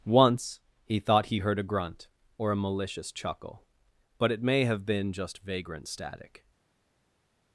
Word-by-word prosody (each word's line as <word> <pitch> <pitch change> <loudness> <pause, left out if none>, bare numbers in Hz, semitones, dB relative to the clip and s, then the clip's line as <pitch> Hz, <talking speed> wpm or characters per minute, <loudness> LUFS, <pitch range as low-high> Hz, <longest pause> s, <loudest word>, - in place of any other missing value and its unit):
Once, 120 +2 +6 0.2
he 110 -1 -1
thought 105 +1 +5
he 110 - 0
heard 105 +1 0
a - - -1
grunt, 95 -4 -4 0.3
or 105 -2 0
a - - 0
malicious 95 -1 -3
chuckle. - - -8 0.5
But 115 - +3
it 115 -1 -2
may 130 +2 +4
have 110 -5 0
been 100 -2 0
just 95 -2 -7
vagrant 90 -6 -8
static. - - -11
105 Hz, 150 wpm, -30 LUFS, 95-110 Hz, 0.5 s, Once